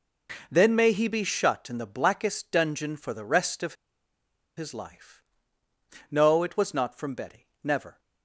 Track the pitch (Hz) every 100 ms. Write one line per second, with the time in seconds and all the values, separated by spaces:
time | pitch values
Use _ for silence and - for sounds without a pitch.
0 | _ _ _ - - 147 220 226 226 190
1 | 226 220 190 - 156 110 - 120 110 113
2 | 160 202 214 - - 175 160 147 151 151
3 | - 110 107 165 175 - 170 - _ _
4 | _ _ _ _ _ - 156 117 87 -
5 | - - _ _ _ _ _ _ _ -
6 | _ 147 151 160 175 - 202 143 123 -
7 | 143 123 101 - _ _ 147 143 143 _
8 | _ _